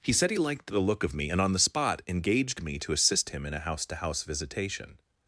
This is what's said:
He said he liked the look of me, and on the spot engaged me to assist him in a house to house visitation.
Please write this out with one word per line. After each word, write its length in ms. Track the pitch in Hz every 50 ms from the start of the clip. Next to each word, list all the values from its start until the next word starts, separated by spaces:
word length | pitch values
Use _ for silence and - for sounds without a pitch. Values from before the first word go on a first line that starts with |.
He 120 | - - 120
said 180 | - - 180
he 60 | 220
liked 300 | 196 160 147 151 147 -
the 120 | - 101 101
look 240 | 95 95 107 - -
of 100 | - 65
me, 160 | 73 73
and 140 | 73 87 87
on 100 | 95 95
the 80 | 95 90
spot 420 | - - - 151 143 120 85 - -
engaged 540 | - 87 90 80 98 107 127 135 127 123 -
me 160 | 85 78 71 71
to 140 | - -
assist 380 | 78 73 - - - - - -
him 140 | - 71 71
in 80 | 73
a 60 | 76 76
house 260 | 78 82 80 78 -
to 100 | - 80
house 260 | - 87 80 73 -
visitation. 800 | - - 76 71 80 71 - - 98 101 - - - - - - _ _ _ _ _